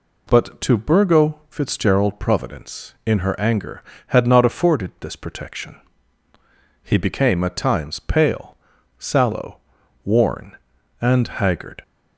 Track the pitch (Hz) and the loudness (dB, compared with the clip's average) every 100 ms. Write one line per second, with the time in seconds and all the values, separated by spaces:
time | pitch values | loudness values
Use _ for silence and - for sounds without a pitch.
0 | _ _ - 123 - - - 113 110 175 | _ _ 2 2 2 -8 0 0 4 2
1 | 196 160 156 151 _ - 139 - 107 98 | 4 4 2 -2 _ -8 -6 0 2 2
2 | 104 - - 104 60 71 - - - _ | 0 -2 -2 0 -2 -14 -16 -18 -18 _
3 | - 107 95 - 110 110 - - - - | -2 0 0 -2 -2 -2 -4 -14 -18 -20
4 | _ 127 120 123 123 - 175 143 92 _ | _ 2 4 4 4 2 0 0 -4 _
5 | 82 - 85 - - - - - _ _ | -14 -12 -12 -12 -12 -12 -14 -18 _ _
6 | _ _ _ _ _ _ _ _ - 101 | _ _ _ _ _ _ _ _ -2 0
7 | 92 - 135 87 90 - 135 101 73 - | 0 0 0 2 -2 -2 -2 -2 -4 -12
8 | - 160 151 82 - _ _ _ _ _ | -2 2 2 -2 -10 _ _ _ _ _
9 | - 143 123 98 - - _ _ _ _ | -2 0 0 -2 -10 -16 _ _ _ _
10 | - 113 98 - 101 - _ _ _ _ | 0 2 2 -2 -14 -20 _ _ _ _
11 | 120 127 120 - 98 85 - - _ _ | 0 2 0 -2 -2 -2 -6 -18 _ _
12 | _ | _